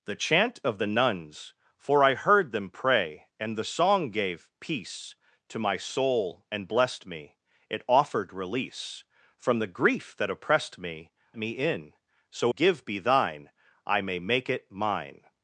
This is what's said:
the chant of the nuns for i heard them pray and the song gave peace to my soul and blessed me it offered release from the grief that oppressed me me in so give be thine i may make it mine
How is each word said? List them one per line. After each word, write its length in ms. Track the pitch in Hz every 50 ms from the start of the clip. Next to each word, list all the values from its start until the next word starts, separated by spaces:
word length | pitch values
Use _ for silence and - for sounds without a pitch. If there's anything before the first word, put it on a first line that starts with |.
| _
the 100 | - 101
chant 440 | - - - 156 175 214 247 - - -
of 160 | 135 107 98
the 80 | 107
nuns 640 | 104 104 117 131 127 101 87 80 76 76 - - - _ _ _ _ _
for 260 | _ _ - 143 147 139
i 120 | 135 127
heard 360 | - - 170 208 202 185 127
them 200 | 107 107 98 92
pray 560 | - - - 131 127 110 92 78 76 78 _ _ _ _
and 160 | 110 113 113
the 80 | 107 104
song 460 | - - - 165 185 202 196 165 123
gave 400 | 95 107 101 92 85 78 _ _ _ _
peace 540 | - - 165 117 82 - - - - - - _ _ _ _ _ _ _
to 100 | - 113
my 180 | 110 101 95
soul 680 | 90 - - - 131 131 135 127 117 101 87 82 _ _ _
and 160 | 107 104 98
blessed 380 | 85 107 120 127 123 - - -
me 320 | 95 85 78 73 - _ _ _ _ _ _ _ _
it 140 | - 107 -
offered 460 | - 123 135 147 - - 117 95 - 92
release 680 | 95 92 90 107 135 107 73 - - - - - - - _ _ _ _ _ _
from 220 | _ - 131 120 113
the 80 | 110
grief 480 | 95 90 - 143 220 269 151 - - -
that 140 | - 107 95
oppressed 480 | 92 - - - 151 151 - - - -
me 320 | 90 87 80 80 85 _ _ _ _ _ _
me 140 | 117 110 113
in 420 | 113 131 135 165 143 90 76 76 _ _ _ _ _ _ _ _
so 240 | - - -
give 380 | 120 120 - - 196 180 135 _
be 140 | - 104 98
thine 500 | 85 120 131 139 113 87 78 73 71 - _ _ _ _ _ _ _
i 140 | - 101 104
may 180 | 98 95 92
make 300 | 90 87 98 123 127 127 -
it 220 | 127 123 _ _
mine 540 | 98 95 107 107 98 87 71 69 - 50 _ _ _ _